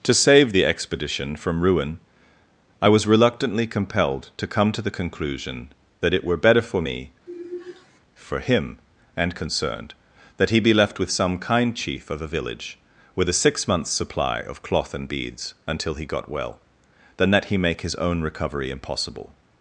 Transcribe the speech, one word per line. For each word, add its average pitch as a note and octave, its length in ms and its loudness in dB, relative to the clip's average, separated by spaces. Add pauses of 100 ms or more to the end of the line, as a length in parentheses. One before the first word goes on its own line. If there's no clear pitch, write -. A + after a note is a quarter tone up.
To C3 100 4
save C#3 400 6
the F#2 100 4
Expedition D2 720 -4
from E2 240 -4
ruin, E2 400 2 (800)
I G#2 80 6
was G#2+ 200 6
reluctantly A2+ 580 2
compelled F#2 720 -2
to - 80 -6
come G#2 280 2
to G#2+ 100 -6
the G#2 80 -2
conclusion C#2+ 800 -6 (280)
that E2+ 120 2
it F2+ 100 0
were E2+ 140 0
better A2+ 240 6
for G2 220 -2
me, C2 320 -6 (1000)
for - 280 -8
him, D2+ 360 -2 (400)
and F2 180 -2
concerned, A#1+ 600 -6 (420)
that F#2+ 140 2
he A2+ 80 6
be G#2+ 160 6
left G#2+ 240 4
with F#2 120 -2
some F2+ 280 0
kind A#2 360 0
chief - 360 -8
of D2+ 100 -6
a D#2+ 60 -6
village, B1+ 520 -8 (360)
with F#2 120 2
a F2 60 0
six - 340 2
months' F2 220 0
supply C2 520 -2
of A1 200 -12
cloth - 320 -2
and C#2 160 -8
beads, B1 460 -8 (120)
until D#2+ 280 -4
he D#2 100 -8
got C#2+ 240 -8
well, B1+ 300 -8 (580)
than F#2 140 4
that G2+ 140 4
he G#2 120 -2
make F2 240 0
his E2+ 140 -6
own F2 260 -2
recovery D2 480 -4
impossible. - 680 -10 (260)